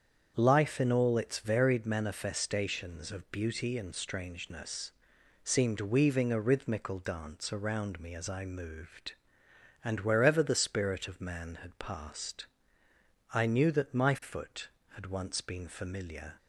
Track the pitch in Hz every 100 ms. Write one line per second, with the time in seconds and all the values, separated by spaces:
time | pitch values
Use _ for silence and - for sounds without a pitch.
0 | _ _ _ - 120 143 147 - 127 123
1 | 123 117 104 - 107 113 131 123 110 107
2 | 104 - 104 - - 104 101 - 90 82
3 | 85 98 - 101 110 - 123 123 92 82
4 | - 98 90 87 - 82 - - - _
5 | _ _ _ _ - - 120 107 101 123
6 | 147 131 120 113 107 135 - 107 - 95
7 | 92 85 76 76 - 104 107 110 104 85
8 | 85 85 82 95 95 90 85 80 80 -
9 | - - _ _ _ - - _ 120 107
10 | 104 110 135 156 139 123 - 113 101 92
11 | - 90 92 85 82 85 85 - - 87
12 | 76 - - - - _ _ _ _ _
13 | _ _ _ 113 113 117 160 147 135 127
14 | 131 139 - - 76 - - _ _ -
15 | 95 95 95 - - 90 87 - 92 95
16 | 87 76 76 -